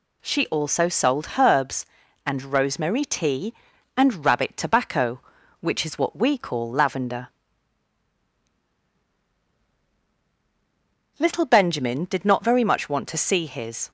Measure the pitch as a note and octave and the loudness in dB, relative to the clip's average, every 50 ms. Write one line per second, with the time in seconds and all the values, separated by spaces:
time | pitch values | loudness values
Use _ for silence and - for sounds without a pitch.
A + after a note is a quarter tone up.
0 | _ _ _ _ _ - - C#4+ C4 - D#3+ D3+ D3 C#3+ - - E3+ F3 - - | _ _ _ _ _ -6 -4 -4 -2 -2 -2 -2 -2 -2 0 0 0 0 0 2
1 | - B2+ C3 D3 D#3 - - - C4+ A3+ D#3 C#3 C3 C3 - - - _ _ _ | 2 2 2 2 -2 -4 0 4 4 6 6 4 2 -2 -8 -12 -12 _ _ _
2 | _ _ _ _ _ D3 C#3 C3+ C3 C#3 C3+ C3+ C3+ C#3 C3+ - D#3 D#3+ G#3+ C#4 | _ _ _ _ _ -4 -4 -4 -4 0 0 2 2 2 -2 -2 -2 -2 -2 -2
3 | D4+ _ - - E3+ D3 C3+ C3 E3+ A3+ - _ _ _ _ _ _ _ _ - | -2 _ -4 -2 0 0 0 0 -4 -8 -10 _ _ _ _ _ _ _ _ 2
4 | C4+ C4+ A3 E3 C3+ C#3+ B2 - C3+ - - - - D#3 - B3 A#3 _ - D3+ | 2 2 2 2 2 2 2 2 0 -4 -2 -8 -2 2 2 0 0 _ 0 0
5 | B2+ A#2 B2 - _ - _ _ _ _ _ _ - E3+ - - - D#3 - - | 0 0 -2 -6 _ -20 _ _ _ _ _ _ -4 -4 -2 -2 -4 -6 -2 -2
6 | C#3 - _ C#3 G3+ C#4 D4 B3 - - - A#2 A#2 A#2 A#2+ C#3+ D3 C3+ - C3+ | -2 -2 _ 0 0 0 0 -2 -6 -6 -4 -4 -4 -2 0 2 0 2 0 -4
7 | B2+ A#2+ B2 B2 B2+ - _ _ _ _ _ _ _ _ _ _ _ _ _ _ | -6 -4 -6 -8 -10 -14 _ _ _ _ _ _ _ _ _ _ _ _ _ _
8 | _ _ _ _ _ _ _ _ _ _ _ _ _ _ _ _ _ _ _ _ | _ _ _ _ _ _ _ _ _ _ _ _ _ _ _ _ _ _ _ _
9 | _ _ _ _ _ _ _ _ _ _ _ _ _ _ _ _ _ _ _ _ | _ _ _ _ _ _ _ _ _ _ _ _ _ _ _ _ _ _ _ _
10 | _ _ _ _ _ _ _ _ _ _ _ _ _ _ _ _ _ _ _ _ | _ _ _ _ _ _ _ _ _ _ _ _ _ _ _ _ _ _ _ _
11 | _ _ _ _ C#4+ E4+ - - E4 B3 A#3+ G#3+ F#3+ F3 D#3+ D3+ B2+ A#2+ B2 C#3 | _ _ _ _ 0 0 2 0 2 6 6 6 6 4 0 -2 -2 -2 -2 -4
12 | F3 - - F3+ - G3+ G3+ - G3 A3+ B3 B3+ A#3+ F#3+ C3+ - - - C#3+ C#3 | -4 -4 -4 -2 4 2 2 4 4 0 2 2 2 2 0 -2 -2 -4 -4 -4
13 | - - - - - - G3+ F3+ E3 D3+ - C#3 A2+ A2+ A#2 - - - | -4 -6 -6 -6 -2 -2 -2 -2 -2 -6 -10 -10 -10 -10 -10 -10 -12 -10